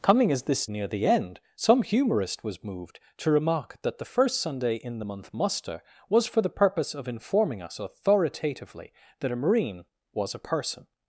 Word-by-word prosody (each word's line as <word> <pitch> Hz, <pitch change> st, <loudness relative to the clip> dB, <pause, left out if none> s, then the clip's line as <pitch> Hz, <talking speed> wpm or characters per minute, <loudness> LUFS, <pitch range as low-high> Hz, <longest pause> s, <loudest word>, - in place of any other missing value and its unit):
Coming 220 Hz, +3 st, +6 dB
as 130 Hz, -3 st, 0 dB
this 140 Hz, -2 st, +1 dB
near 105 Hz, -1 st, -4 dB
the -, -, -3 dB
end, 90 Hz, 0 st, +2 dB, 0.2 s
some 230 Hz, +2 st, +6 dB
humorist 225 Hz, -, +1 dB
was 100 Hz, -5 st, -7 dB
moved 90 Hz, -5 st, -10 dB, 0.2 s
to 155 Hz, -, +1 dB
remark 155 Hz, -1 st, +1 dB
that -, -, -3 dB
the -, -, -7 dB
first 255 Hz, 0 st, +2 dB
Sunday 130 Hz, -8 st, -1 dB
in 120 Hz, 0 st, -9 dB
the 110 Hz, -, -7 dB
month 100 Hz, -2 st, -10 dB
muster -, -, -2 dB, 0.3 s
was 225 Hz, +3 st, +5 dB
for 225 Hz, -, +2 dB
the 185 Hz, -, 0 dB
purpose 185 Hz, -8 st, +2 dB
of 135 Hz, -3 st, -8 dB
informing 125 Hz, -, 0 dB
us 85 Hz, -, -10 dB
authoritatively 160 Hz, -8 st, -1 dB, 0.3 s
that 130 Hz, -, -2 dB
a -, -, -2 dB
marine 140 Hz, -, +1 dB, 0.3 s
was -, -, -3 dB
a -, -, -10 dB
person. -, -, -4 dB
145 Hz, 185 wpm, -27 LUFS, -, 0.3 s, Coming